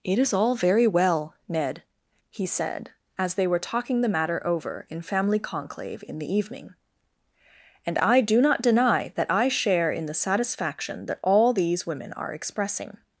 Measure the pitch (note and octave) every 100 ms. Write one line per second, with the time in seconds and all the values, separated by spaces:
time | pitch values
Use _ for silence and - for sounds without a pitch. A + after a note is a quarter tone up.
0 | - G3+ C4 F#3+ A3+ B3 F3+ G#3 A#3 F3
1 | F#3 D#3+ D3+ _ - E3 C#3 - _ _
2 | _ _ _ - - - E3 - - _
3 | _ - F#3 F#3+ F#3 F3 - A#3 A#3 A#3+
4 | A#3+ E3 D#3+ E3+ - E3+ - - - D#3+
5 | - F#3+ G3+ G#3+ G#3+ D#3 - - F#2+ -
6 | - D#3 D#3 G3+ G3+ - F3+ - _ _
7 | _ _ _ _ _ - - _ - E3+
8 | F#3+ B3+ G#3+ A3 D4 - B3 A3+ B3+ D#3+
9 | A2 - D#3 F#3+ C4 B3+ G#3+ F3 E3 G#2+
10 | D#3 D#3 F#3+ G3+ A#3+ - E3 - - -
11 | F2+ - F#3 G3+ A#3+ A3 E3+ F3 - C#3+
12 | - - - D#3 - - G3+ - - -
13 | _ _